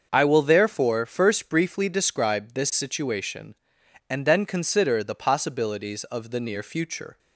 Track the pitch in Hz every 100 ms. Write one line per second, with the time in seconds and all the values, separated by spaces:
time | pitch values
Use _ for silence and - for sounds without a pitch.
0 | _ 131 147 151 143 165 214 - 123 113
1 | 117 - 190 220 - 160 180 - 196 190
2 | - - 110 104 110 127 143 - 139 -
3 | 139 104 - 107 107 104 _ _ _ -
4 | _ 135 139 175 202 180 165 208 165 113
5 | 104 107 - 139 156 127 110 104 104 104
6 | - 120 113 120 117 101 - 160 165 -
7 | - - _